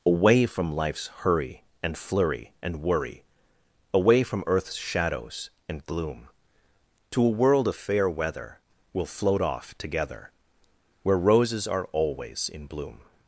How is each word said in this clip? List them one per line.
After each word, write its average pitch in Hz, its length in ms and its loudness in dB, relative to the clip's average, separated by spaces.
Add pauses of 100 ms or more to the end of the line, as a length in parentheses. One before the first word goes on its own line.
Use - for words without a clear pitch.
Away 104 440 6
from 82 280 -4
life's 78 420 -4
hurry 78 440 0 (220)
and 82 120 -6
flurry 78 640 -2
and 82 220 -8
worry, 76 400 -2 (720)
Away 113 300 6
from 104 220 -4
earth's - 320 0
shadows 76 760 -4 (180)
and 78 180 -8
gloom, 76 420 -6 (840)
To 120 140 2
a 117 100 2
world 131 320 4
of 95 80 0
fair 101 340 0
weather 76 500 -6 (340)
we'll 87 140 -2
float 98 340 0
off 71 360 -4
together, 73 540 -6 (720)
Where 95 160 4
roses 110 480 4
are 92 240 -2
always 69 640 -4
in 73 140 -12
bloom. 67 340 -10 (260)